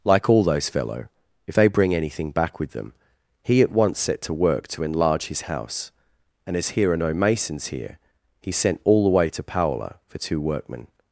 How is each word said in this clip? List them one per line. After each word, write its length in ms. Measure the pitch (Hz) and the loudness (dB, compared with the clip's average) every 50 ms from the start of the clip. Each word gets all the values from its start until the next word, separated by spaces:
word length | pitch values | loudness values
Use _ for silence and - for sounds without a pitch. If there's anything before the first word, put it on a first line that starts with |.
| _ | _
Like 260 | 104 95 98 - - | 4 4 4 6 4
all 140 | 113 113 98 | 4 4 4
those 260 | 85 76 76 - - | 4 0 0 -2 -4
fellow, 380 | - 71 62 57 55 62 60 - _ _ _ _ _ _ _ | -4 -4 -4 -4 -8 -10 -12 -16 _ _ _ _ _ _ _
if 80 | - - | -2 2
they 140 | 110 107 | 4 4
bring 280 | 107 95 104 98 92 90 | 4 4 4 2 2 2
anything 360 | 82 80 76 - - 80 76 | 0 -2 -4 -4 -6 -6 -4
back 280 | 71 82 82 82 - - | 0 -2 -2 -2 -2 -6
with 120 | 78 69 | -8 -6
them, 240 | - 58 50 57 - _ _ _ _ _ _ _ _ _ | -6 -12 -12 -12 -16 _ _ _ _ _ _ _ _ _
he 180 | _ - 123 127 | _ 2 4 4
at 100 | 123 - | 4 4
once 280 | 101 110 110 98 - - | 4 2 2 2 2 -2
set 220 | - - - - - | -4 -4 -4 -4 -4
to 100 | - | -6
work 340 | 82 78 90 85 73 - - - | -2 2 2 2 2 0 -4 -10
to 140 | - - | -8 -6
enlarge 440 | 82 78 78 80 82 80 78 76 - | -4 -4 0 2 2 2 2 0 -4
his 160 | - 78 - - | -8 -8 -10 -6
house, 480 | - 80 64 57 - - - - - _ _ _ _ _ _ _ _ _ _ _ | -6 -6 -8 -8 -10 -10 -12 -12 -14 _ _ _ _ _ _ _ _ _ _ _
and 100 | - 87 | -6 -4
as 160 | 87 85 - | -4 -4 -2
here 200 | - 113 104 90 | 0 0 2 2
are 60 | 85 | 2
no 160 | 82 82 80 80 | 0 0 -2 0
masons 540 | 87 98 107 113 107 - - 78 73 - | 0 0 0 0 -2 -4 -8 -8 -10 -8
here, 320 | - - 64 55 50 - _ _ _ _ _ _ _ _ _ | -10 -10 -10 -10 -12 -14 _ _ _ _ _ _ _ _ _
he 120 | _ 95 | _ -8
sent 300 | 90 - - 101 80 - _ | -6 0 0 0 0 2 _
all 200 | 101 107 107 101 | 4 4 4 4
the 60 | 98 | 4
way 200 | 90 92 85 80 | 4 4 2 2
to 120 | - - | -2 -8
Paola 540 | - - - 90 87 78 67 55 52 50 - _ _ | -12 -6 -2 -2 -2 -2 -2 -4 -8 -10 -14 _ _
for 100 | _ - | _ -12
two 220 | - - - 85 76 | -12 -6 -4 -4 -2
workmen. 480 | 73 78 76 69 - - 64 60 58 _ _ _ _ _ | -2 -2 -4 -4 -6 -10 -14 -14 -14 _ _ _ _ _